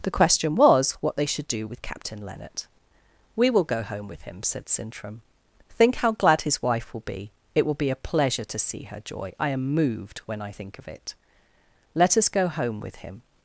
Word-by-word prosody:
The 190 - -3
question 160 -3 +4
was 135 +1 +7
what 155 - -2
they 145 0 -1
should 150 +1 -3
do 110 -4 -3
with 120 +3 -14
Captain 110 -1 -9
Lennart," 100 -2 -10 0.7
We 245 +3 +4
will 205 -9 +3
go 115 -4 -2
home 105 -1 -9
with - - -14
him," - - -14
said - - -3
Sintram. 110 -1 -5 0.5
"Think 235 +2 +6
how 230 -2 +2
glad 160 -7 +4
his 150 -2 0
wife 120 -1 -2
will 115 - -9
be! 100 -1 -10 0.2
It - - +3
will 150 - 0
be 145 -1 -2
a 130 - -3
pleasure 130 -6 0
to - - -8
see - - -3
her - - -13
Joy. 95 -1 -10
I 150 - -1
am 135 +1 -3
moved 115 -10 -2
when 110 -1 -9
I 100 -1 -9
think 100 -1 -14
of - - -15
it. - - -11 0.8
Let 180 +5 +5
us 220 - +6
go 190 -2 +1
home 120 -10 -4
with - - -12
him - - -15
130 Hz, 215 wpm, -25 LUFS, 110-155 Hz, 0.8 s, was